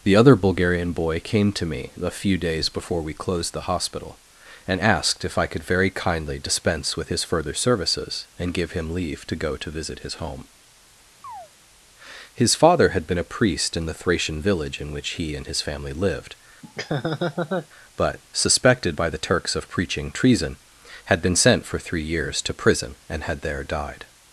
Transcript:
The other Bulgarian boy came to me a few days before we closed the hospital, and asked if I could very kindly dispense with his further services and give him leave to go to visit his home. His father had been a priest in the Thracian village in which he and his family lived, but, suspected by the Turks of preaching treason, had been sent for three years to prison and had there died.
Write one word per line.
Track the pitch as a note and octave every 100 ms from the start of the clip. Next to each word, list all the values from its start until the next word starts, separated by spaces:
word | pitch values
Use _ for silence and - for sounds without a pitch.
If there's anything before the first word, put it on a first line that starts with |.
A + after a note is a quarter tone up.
The | G2+
other | G2 C3
Bulgarian | A#2+ G2 F2+ F2 F2 F2
boy | E2+ E2 E2
came | - G#2+ G#2
to | G2
me | E2+ C#2 C2 -
a | F2
few | - G2+ F2+
days | E2+ D#2+ D2+
before | - - F2
we | D#2
closed | D2 - F2 E2+
the | D#2 E2+
hospital, | F2 - - - - _ - - - -
and | F#2
asked | G#2 E2+ - -
if | F#2 -
I |
could | E2 -
very | - F2+ F#2+
kindly | - F#2 E2 D2+ C#2
dispense | - - G2+ D#2+ C#2 -
with | -
his | E2+
further | - E2+ D2
services | - B2 A#2 D#2 - - - - -
and | F2+
give | E2 E2+
him | F2+ D#2+
leave | F2 E2+ C#2+ -
to |
go | - D#2 C2+
to | -
visit | D#2 D2 C#2
his | -
home. | - D#2+ C2+ - - - - - - - _ C6 G#5+ D#5+ _ _ _ _ - - - -
His | - A#2
father | - D#3+ E3+ F2+
had | F#2 D#2+
been | F2
a | -
priest | - A2 D2+ - E2+
in |
the | D#2+
Thracian | D#2 - E2+ - D#2
village | E2+ F2+ C#2+ -
in | D2
which | D2 -
he | - D#2+
and | C#2+ -
his | C#2+
family | - C#2+ C#2+
lived, | C#2+ F#2+ C2 - - - - - - - C#3+ E3 D#3 F3 E3 D#3+ F#3 - - - -
but, | E2 - -
suspected | - - - B2+ B2 -
by | D2+ E2
the | E2+
Turks | - F2 -
of | F2+ -
preaching | - F2 - C#2+
treason, | - B2+ A#2 D2 C2 - - - -
had | - F#2
been | F#2
sent | F2+ B2+ G2+
for | - E2
three | - E2+
years | D#2 E2 C#2 -
to | -
prison | - A#2 E2 - - -
and | E2
had | - D2+
there | D#2+ C#2
died. | C#2+ D#2 C#2+ - - _ _